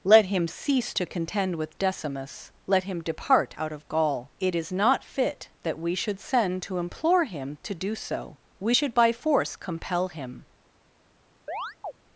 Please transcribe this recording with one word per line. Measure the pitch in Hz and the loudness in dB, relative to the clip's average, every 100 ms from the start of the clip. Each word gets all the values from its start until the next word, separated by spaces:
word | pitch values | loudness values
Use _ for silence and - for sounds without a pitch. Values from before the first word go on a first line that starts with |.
"Let | 185 220 | 10 8
him | 185 190 170 | 8 0 0
cease | - - 269 - | -2 0 0 0
to | - | -4
contend | 180 185 165 208 190 165 | -4 -2 -2 -2 -2 -2
with | 156 _ | -6 _
Decimus. | 190 185 147 139 135 - - _ | -2 0 -6 -6 -8 -14 -18 _
Let | - 190 | 0 0
him | 180 175 | 2 -4
depart | 160 160 - 247 131 - | -4 -6 2 4 4 -4
out | 156 | -6
of | 151 _ | -6 _
Gaul. | 160 156 135 135 _ | 2 2 0 -6 _
It | 185 | 0
is | 170 160 | 0 -2
not | 185 214 262 | 2 2 2
fit | - - 220 - - _ | -2 -2 -2 -2 -16 _
that | 170 156 | -4 -2
we | 170 | -2
should | 180 - 196 | -2 -4 -6
send | - 254 190 185 | 0 0 2 -2
to | - 185 | -4 -4
implore | 175 - 320 359 | -4 -2 2 4
him | 269 170 135 147 | 2 -4 -8 -10
to | - | -10
do | 170 185 220 | -6 -4 -4
so. | - 127 123 - _ _ | -4 -6 -6 -16 _ _
We | 208 | 0
should | 240 285 | 2 2
by | 240 233 | 4 4
force | 226 208 180 151 - | 2 2 2 0 -6
compel | - 165 - 175 185 | -6 -6 -2 -2 -2
him." | - 127 123 - _ _ _ _ _ _ _ _ _ - 784 960 - 719 - _ | -6 -10 -12 -18 _ _ _ _ _ _ _ _ _ -10 -8 -8 -10 -14 -14 _